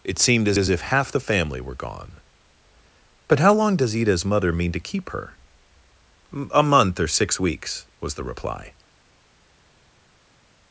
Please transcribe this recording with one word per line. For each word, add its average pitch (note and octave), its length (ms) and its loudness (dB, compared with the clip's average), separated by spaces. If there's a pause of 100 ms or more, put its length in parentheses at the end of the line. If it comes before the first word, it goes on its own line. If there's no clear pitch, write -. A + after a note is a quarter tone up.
"It F#2+ 160 -6
seemed A2+ 280 4
as G2+ 120 2
as F#2+ 120 2
if F#2 120 2
half C3+ 320 -2
the C#3 80 0
family D#2 400 -2
were B1+ 160 -12
gone. - 440 -14 (1080)
But C3+ 120 4
how G3 140 6
long G#3+ 220 2
does B2 180 0
Ida's G#2 300 2
mother F#2+ 280 2
mean E2+ 200 -2
to E2 80 -6
keep - 300 -8
her?" - 280 -12 (1120)
"A D3 140 4
month B2+ 340 4
or E2 100 0
six - 300 -2
weeks," - 480 -4 (140)
was D2 160 -6
the C#2 80 -10
reply. G#1+ 500 -10 (2000)